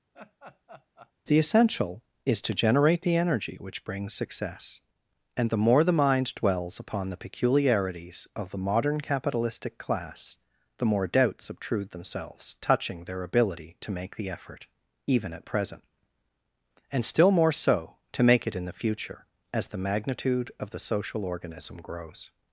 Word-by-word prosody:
The 150 - +5
essential 155 - +3 0.2
is 115 -6 +5
to 110 - 0
generate 145 - +4
the 170 -1 +2
energy 170 - -1
which - - -8
brings 100 +2 -4
success; - - 0 0.6
and 120 -2 0
the 115 - -1
more 120 +8 +6
the 170 -2 +2
mind 135 -2 +3
dwells 90 -4 -1
upon 95 -3 -6
the 90 -1 -9
peculiarities 100 -10 +1
of 100 -4 -7
the 95 -1 -6
modern 115 +10 +1
capitalistic 120 -5 -2
class, - - -3 0.4
the - - -2
more 105 -3 +2
doubts 90 - +2
obtrude 100 -1 -5
themselves 90 +1 -3
touching 85 - 0
their 95 +1 -7
ability 90 -5 0
to - - -4
make 95 0 -7
the 100 -3 -6
effort, 90 - -12 0.4
even 110 -10 +1
at - - -14
present, - - -2 1.1
and 125 -5 +1
still 175 +5 +7
more 165 -4 +5
so 95 - +3 0.2
to - - -1
make 120 0 +6
it - - -4
in 90 -1 -5
the 90 - -10
future 110 -1 -4 0.3
as - - +1
the - - -9
magnitude 120 +6 -2
of - - -8
the - - -4
social 105 0 0
organism 90 -2 -3
grows. 85 -2 -6
110 Hz, 150 wpm, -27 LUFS, 95-135 Hz, 1.1 s, still